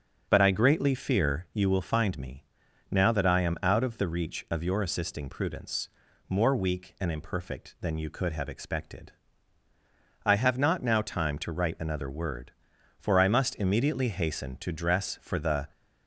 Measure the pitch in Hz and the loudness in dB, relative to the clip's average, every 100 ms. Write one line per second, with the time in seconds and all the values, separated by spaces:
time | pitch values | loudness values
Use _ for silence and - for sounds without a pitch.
0 | _ _ _ 101 98 95 123 156 139 131 | _ _ _ 4 6 4 4 4 2 0
1 | - 117 73 71 - 107 98 95 - 117 | 0 2 2 0 -4 0 2 2 2 0
2 | 107 73 65 65 _ _ _ _ _ 98 | 0 -2 -8 -12 _ _ _ _ _ 4
3 | 98 107 92 90 87 85 92 107 123 - | 4 4 4 4 2 0 2 2 0 -2
4 | 90 85 85 - - 82 85 101 95 - | -2 0 -4 -6 -4 -2 0 0 -2 -4
5 | 82 - 69 - 92 69 85 - - _ | -6 -6 -10 -4 -6 -4 -8 -8 -10 _
6 | _ _ _ 95 117 127 95 90 - _ | _ _ _ 0 2 2 0 -2 -6 _
7 | 90 78 - 90 - - - _ 87 78 | -4 -4 -4 -6 -6 -10 -10 _ -4 -4
8 | 78 - 90 78 71 69 - 80 - - | -6 -4 -4 -2 -6 -8 -6 -8 -8 -16
9 | - _ _ _ _ _ _ _ _ _ | -18 _ _ _ _ _ _ _ _ _
10 | _ _ 104 101 127 123 147 180 123 113 | _ _ 0 2 2 2 0 0 2 0
11 | - - 78 73 - 82 87 - 80 76 | 0 -2 -2 -2 -6 -2 -2 -2 -4 -4
12 | 67 71 82 62 62 _ _ _ _ _ | -4 -4 -6 -6 -12 _ _ _ _ _
13 | - 95 95 117 131 - 95 104 143 135 | 2 4 6 4 0 -2 0 2 0 -2
14 | 127 85 80 - 67 65 - 80 85 92 | -4 -2 -4 -2 -8 -8 -8 -4 0 0
15 | - - - 87 80 73 69 _ _ _ | -2 -12 -6 -2 0 -2 -4 _ _ _